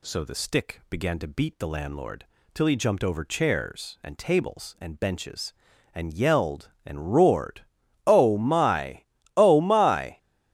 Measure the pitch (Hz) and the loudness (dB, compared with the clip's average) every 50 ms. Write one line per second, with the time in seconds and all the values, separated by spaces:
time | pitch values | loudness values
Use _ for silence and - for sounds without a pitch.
0 | - - - 90 76 - - - - - - 139 - - - - _ _ 101 82 | -12 -6 -6 -6 -6 -6 -8 -10 -8 -2 -2 -4 -4 -4 -20 -20 _ _ -8 -6
1 | 87 90 85 80 80 76 71 - 147 156 _ _ 87 80 78 76 73 71 73 71 | -4 -4 -4 -4 -8 -8 -4 -4 -4 -4 _ _ -8 -6 -6 -6 -6 -6 -8 -10
2 | 65 55 50 - - _ _ _ _ _ _ - 156 160 143 113 - 117 101 95 | -10 -12 -12 -14 -18 _ _ _ _ _ _ -2 0 0 0 0 0 -2 -2 0
3 | - 95 82 78 80 _ - - 160 156 107 73 55 50 - - - - - _ | -2 -2 -2 -4 -6 _ -4 -2 0 0 0 -2 -4 -8 -12 -14 -16 -16 -16 _
4 | - - 73 - - - 175 185 139 - - - - - - _ 90 82 78 - | -16 -16 -16 -12 -4 -2 -2 0 -2 -4 -12 -12 -18 -18 -16 _ -12 -12 -6 -4
5 | - 98 92 - - - - - - - _ _ _ _ _ _ _ _ _ 85 | -4 -4 -4 -6 -10 -14 -12 -12 -12 -12 _ _ _ _ _ _ _ _ _ -8
6 | 82 82 78 87 120 156 160 135 95 76 73 76 - _ _ _ _ - 73 71 | -8 -6 -4 -2 0 2 2 2 2 -2 -6 -10 -14 _ _ _ _ -14 -12 -10
7 | 76 87 110 151 185 170 104 78 62 - - - _ _ _ _ _ _ _ _ | -6 0 4 4 6 6 4 2 -2 -8 -12 -18 _ _ _ _ _ _ _ _
8 | _ 139 - 196 135 113 104 104 110 131 160 170 156 120 92 76 69 67 65 - | _ 6 6 6 6 6 4 2 0 0 2 2 2 2 2 0 -4 -8 -12 -16
9 | _ _ _ _ _ _ _ - 214 196 156 151 165 190 220 220 202 151 101 71 | _ _ _ _ _ _ _ 6 8 8 8 6 6 4 4 4 4 4 2 0
10 | 67 64 - _ _ _ _ _ _ _ | -4 -8 -14 _ _ _ _ _ _ _